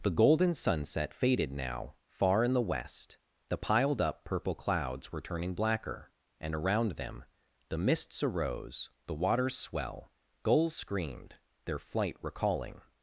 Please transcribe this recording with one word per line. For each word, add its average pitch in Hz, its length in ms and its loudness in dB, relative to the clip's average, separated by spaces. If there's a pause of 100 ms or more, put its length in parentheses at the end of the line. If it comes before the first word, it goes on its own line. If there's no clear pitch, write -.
The 104 60 4
golden 151 460 6
sunset 78 580 0
faded 104 380 2
now 62 440 -6 (120)
far 98 360 2
in 123 100 2
the 127 80 2
west, - 580 -4 (300)
the - 80 0
piled 120 440 2
up 80 240 -2
purple 92 300 -2
clouds 69 560 -2
were 78 100 -6
turning 87 320 -4
blacker, - 580 -4 (280)
and 78 160 -4
around 95 380 0
them 57 320 -10 (440)
"The 82 80 -2
mists 123 460 0
arose, 67 680 -4 (160)
the 80 80 -6
waters 110 420 0
swell," - 540 -6 (320)
"Gulls 151 340 2
screamed, 71 680 -4 (240)
their 76 160 -4
flight 104 420 -2
recalling." 76 580 -2 (220)